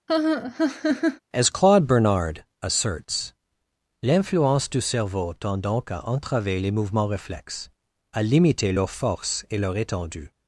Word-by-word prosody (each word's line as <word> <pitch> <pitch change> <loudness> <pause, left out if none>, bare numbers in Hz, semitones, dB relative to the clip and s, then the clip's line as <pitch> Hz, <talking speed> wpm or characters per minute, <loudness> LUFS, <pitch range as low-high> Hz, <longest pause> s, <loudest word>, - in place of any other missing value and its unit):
As 125 -1 +5
Claude 190 -5 +6
Bernard 100 - +2 0.2
asserts, - - -1 0.7
"L'influence 145 - +2
du 130 - -2
cerveau 95 -8 -2
tend 100 -2 -4
donc 110 +5 -2
à - - -8
entraver 115 -6 -2
les 100 +1 -2
mouvements 105 0 0
réflexes, 100 -6 -8 0.4
à 110 - -2
limiter 130 - +4
leur 95 0 0
force - - -3
et 105 - -2
leur 95 -1 -2
étendue." 85 -8 -6
110 Hz, 120 wpm, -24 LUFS, 95-130 Hz, 0.7 s, Claude